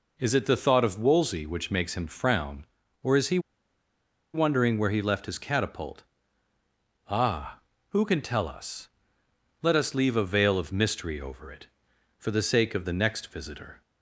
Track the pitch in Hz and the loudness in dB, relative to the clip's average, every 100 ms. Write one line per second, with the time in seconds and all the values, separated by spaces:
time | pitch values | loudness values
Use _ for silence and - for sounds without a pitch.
0 | _ _ 127 135 - 127 - 127 117 95 | _ _ 0 2 2 2 4 4 4 0
1 | 117 165 147 85 76 85 - 95 87 - | 2 4 2 -4 -6 -6 -2 -2 -2 -4
2 | 82 - 127 107 73 73 - _ _ _ | -8 -2 0 2 -2 -10 -16 _ _ _
3 | 131 139 127 185 - _ _ _ _ _ | 0 2 2 -2 -2 _ _ _ _ _
4 | _ _ _ 160 156 135 120 110 104 107 | _ _ _ 0 2 4 2 2 0 0
5 | 101 98 - 90 - 143 98 - 76 - | 0 -2 -4 -10 -4 -2 -2 -6 -10 -12
6 | _ _ _ _ _ _ _ _ _ _ | _ _ _ _ _ _ _ _ _ _
7 | - 104 123 80 71 - _ _ _ 196 | -4 0 0 0 -8 -14 _ _ _ -2
8 | 208 165 - 120 82 - - - - _ | 2 0 0 -2 -2 -8 -12 -14 -16 _
9 | _ _ _ _ _ _ 165 156 139 135 | _ _ _ _ _ _ 2 2 2 0
10 | 131 113 95 104 104 95 82 98 107 - | 2 2 2 4 4 2 0 0 0 0
11 | 85 76 67 67 73 - - _ _ _ | -6 -6 -8 -12 -16 -18 -20 _ _ _
12 | _ _ - 107 104 123 110 98 90 87 | _ _ -2 0 2 2 2 -2 -4 0
13 | 110 - - 80 80 73 73 - _ _ | 0 -2 -12 -14 -12 -14 -16 -20 _ _